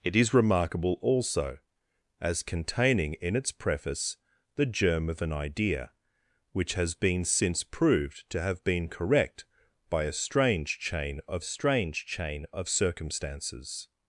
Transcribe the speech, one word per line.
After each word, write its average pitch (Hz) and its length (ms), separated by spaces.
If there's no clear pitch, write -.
It 90 120
is 113 180
remarkable, 90 680
also, 98 580
as 85 240
containing 90 720
in 90 200
its 135 160
preface - 680
the 143 100
germ 85 440
of 82 120
an 80 100
idea, 73 600
which 92 200
has 85 220
been 90 280
since 87 400
proved 92 680
to 82 100
have 90 220
been 87 260
correct 101 560
by 80 140
a 76 100
strange 113 640
chain 71 480
of - 180
strange 117 640
chain 76 460
of 92 180
circumstances. - 1200